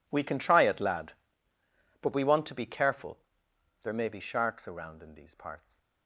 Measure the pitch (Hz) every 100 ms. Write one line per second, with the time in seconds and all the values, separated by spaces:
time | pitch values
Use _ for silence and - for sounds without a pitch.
0 | _ 147 139 139 - 170 120 - 98 87
1 | 78 - _ _ _ _ _ _ _ _
2 | 143 139 135 151 151 123 113 - 139 -
3 | 82 - _ _ _ _ _ _ 113 110
4 | 113 104 - 123 117 - - 85 80 80
5 | 78 78 71 - 85 76 _ - _ _